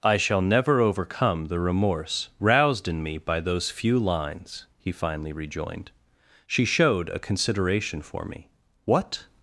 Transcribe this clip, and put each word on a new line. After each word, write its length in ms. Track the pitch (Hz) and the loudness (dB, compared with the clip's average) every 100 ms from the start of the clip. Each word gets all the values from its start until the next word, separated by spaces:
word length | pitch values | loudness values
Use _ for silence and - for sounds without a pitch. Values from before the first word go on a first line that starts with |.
"I 140 | 110 104 | 2 2
shall 240 | - 101 | 2 2
never 400 | 92 113 131 135 | 4 4 4 4
overcome 640 | 113 95 87 - 123 82 | 4 2 -6 0 0 0
the 140 | 80 87 | -2 -2
remorse 680 | 90 92 101 80 80 - - _ | 0 2 2 0 -4 -8 -8 _
roused 480 | 104 127 147 110 87 | 4 6 4 0 -4
in 160 | 80 | -4
me 160 | 78 78 | -4 -6
by 200 | - 82 | -2 -2
those 300 | 82 90 - | 0 -2 -4
few 300 | - 113 123 | -2 0 2
lines," 680 | 101 82 73 80 90 - - _ | 2 0 -4 -8 -14 -18 -18 _
he 120 | 95 | -8
finally 400 | 87 82 76 78 | -4 -4 -4 -6
rejoined. 600 | 76 78 78 78 82 95 _ _ _ _ _ _ | -8 -8 -8 -8 -10 -14 _ _ _ _ _ _
"She 180 | - | 0
showed 440 | 120 - 160 95 85 | 0 4 4 4 -2
a 100 | - | -6
consideration 800 | - 101 - 101 90 104 - 78 | -2 -2 0 0 2 0 -2 -8
for 240 | - - | -8 -10
me," 220 | - - - _ _ _ | -8 -12 -16 _ _ _
"What!" 400 | - 143 - - - _ | 0 2 0 -12 -14 _